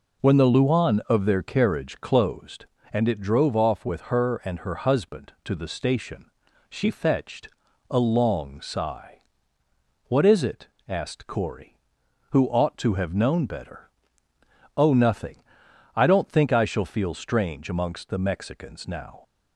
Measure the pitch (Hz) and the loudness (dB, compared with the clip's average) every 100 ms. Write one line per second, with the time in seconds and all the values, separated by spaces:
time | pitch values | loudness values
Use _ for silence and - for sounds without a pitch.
0 | _ _ 135 139 131 127 135 165 170 107 | _ _ 4 6 6 6 4 2 2 0
1 | - 110 98 95 - 135 117 76 67 - | 2 0 2 0 0 0 0 0 -6 -14
2 | - 131 95 - - - - _ _ 107 | 0 0 0 -6 -16 -20 -20 _ _ -2
3 | 110 107 98 117 151 110 113 104 120 85 | -2 -2 0 2 2 2 0 0 -6 -8
4 | - 123 120 117 95 87 98 85 131 135 | -4 -2 -2 -4 -6 -8 -8 -4 0 0
5 | - 71 - _ - 90 82 - 127 123 | -2 -16 -18 _ -8 -6 -6 -6 -4 -4
6 | - - - _ _ _ _ - 214 - | -6 -16 -20 _ _ _ _ -4 -4 -2
7 | 165 98 - - - _ _ _ _ 127 | -2 -2 -4 -18 -20 _ _ _ _ 0
8 | 120 113 120 90 71 71 - - 78 62 | 2 2 2 0 -6 -14 -10 -6 -6 -8
9 | - - _ _ _ _ _ _ _ _ | -16 -20 _ _ _ _ _ _ _ _
10 | _ 127 190 214 120 - - _ - 90 | _ 2 4 4 0 -6 -20 _ -8 -6
11 | 76 - - 113 85 64 - _ _ _ | -6 -14 -8 -6 -6 -8 -20 _ _ _
12 | _ _ _ 139 131 120 143 - 120 95 | _ _ _ 0 2 0 0 0 -2 -2
13 | 87 95 120 170 117 71 - - _ _ | -2 0 0 0 -2 -6 -12 -20 _ _
14 | _ _ _ _ _ _ _ - 151 127 | _ _ _ _ _ _ _ 2 4 6
15 | 120 101 71 - _ _ _ _ _ - | 4 2 -8 -14 _ _ _ _ _ 2
16 | 135 190 - 156 143 120 107 113 92 - | 4 4 2 0 2 2 2 -2 -4 -2
17 | 92 - - 117 92 71 76 90 87 85 | -4 -6 -2 -2 -2 -6 -6 -4 -4 -6
18 | - 95 95 92 - - - - - 85 | -8 -4 -4 -4 -10 -16 -16 -14 -10 -10
19 | 65 - _ _ _ | -12 -20 _ _ _